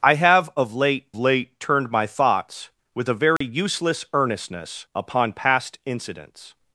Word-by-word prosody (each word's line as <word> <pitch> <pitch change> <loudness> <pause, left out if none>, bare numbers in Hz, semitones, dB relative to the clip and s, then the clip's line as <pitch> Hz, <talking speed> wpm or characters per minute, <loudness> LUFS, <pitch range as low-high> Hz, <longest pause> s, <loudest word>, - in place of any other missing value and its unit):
I - - +8
have 175 +1 +6
of 115 -5 -1
late 135 +1 -1
late 130 +1 0
turned 140 -4 0
my 110 -2 +1
thoughts 105 - -1 0.2
with 125 0 -5
a 125 - +2
very 155 +4 +2
useless 165 - -2
earnestness 105 - -3
upon 120 -3 -1
past 130 +3 0
incidents. 125 -3 -10
130 Hz, 140 wpm, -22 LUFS, 120-145 Hz, 0.2 s, I